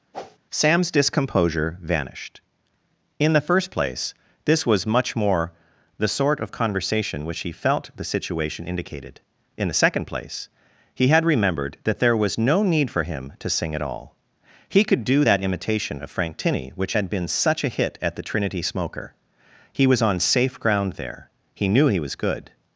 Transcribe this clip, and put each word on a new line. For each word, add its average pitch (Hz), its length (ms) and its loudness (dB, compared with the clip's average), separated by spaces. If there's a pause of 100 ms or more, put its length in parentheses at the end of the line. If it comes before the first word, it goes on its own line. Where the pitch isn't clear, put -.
(520)
Sam's 165 380 2
discomposure 87 880 2
vanished. 78 600 -4 (800)
In 156 140 4
the 147 80 6
first 180 280 0
place, - 460 -4 (300)
this 156 200 2
was 104 200 4
much 117 300 0
more 92 360 2 (460)
the 104 100 0
sort 143 320 0
of 104 100 -4
conversation 101 760 -2
which 82 160 -6
he 85 100 -6
felt 143 440 -2
the 92 80 -8
situation 85 600 -4
indicated. 85 540 -8 (380)
In 101 100 -2
the 78 60 -4
second 151 320 0
place - 420 -10 (460)
he 127 140 2
had 160 160 4
remembered 95 600 0
that 107 160 0
there 120 180 4
was 104 220 0
no 143 240 2
need 160 260 2
for 85 140 -2
him 71 360 -6
to - 120 -4
sing 78 240 -4
at 76 80 -2
all. 62 320 -8 (520)
He 208 160 4
could 147 220 0
do 139 200 4
that 101 200 4
imitation 95 600 -2
of 71 80 -12
Frank 82 260 -4
Tinney 80 380 -4
which 92 200 -4
had 101 160 0
been 90 200 -2
such - 340 -2
a 139 60 0
hit 110 340 -2
at 85 140 -2
the 87 60 -8
Trinity 98 400 -2
smoker. - 520 -6 (580)
He 135 140 4
was 127 160 6
on 101 160 4
safe 127 400 0
ground 101 360 0
there. - 360 -10 (240)
He 101 140 0
knew 123 180 6
he 101 140 4
was 71 160 -6
good. 78 340 -4 (260)